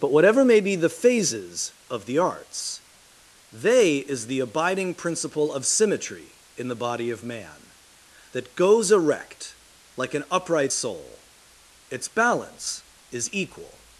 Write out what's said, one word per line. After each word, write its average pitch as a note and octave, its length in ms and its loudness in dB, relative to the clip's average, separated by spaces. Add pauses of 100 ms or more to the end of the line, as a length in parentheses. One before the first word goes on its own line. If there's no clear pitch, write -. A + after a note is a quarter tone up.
But C#3 100 0
whatever G3 320 6
may A#3 180 6
be G3 140 0
the E3 140 0
phases A2+ 840 0 (140)
of A2 180 -8
the B2 120 -2
arts, B2+ 640 -4 (680)
they E3+ 460 4
is C3+ 280 -6
the C3 140 -4
abiding F3 560 -2
principle D3+ 580 -4
of C3+ 100 -6
symmetry A#2+ 800 -2 (160)
in B2 120 -8
the B2 60 -4
body A#2+ 360 -4
of A2+ 120 -10
man, A2 500 -14 (580)
that - 240 -10
goes G3+ 360 4
erect, D3+ 680 0 (400)
like B2+ 160 -4
an D3 180 -4
upright E3 420 0
soul. D2+ 540 -8 (680)
Its B2+ 200 -8
balance G#3+ 760 -2 (260)
is A#2+ 220 -6
equal. - 540 -8 (140)